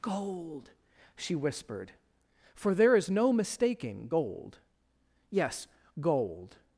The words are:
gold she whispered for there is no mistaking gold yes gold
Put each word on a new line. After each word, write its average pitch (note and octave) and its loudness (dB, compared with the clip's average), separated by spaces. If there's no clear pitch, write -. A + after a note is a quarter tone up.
gold F#3 -6
she - -4
whispered B2 -4
for G3 0
there A3+ 8
is F#3+ 2
no A3 4
mistaking G3 0
gold C3+ -4
yes F3+ -2
gold A2+ -2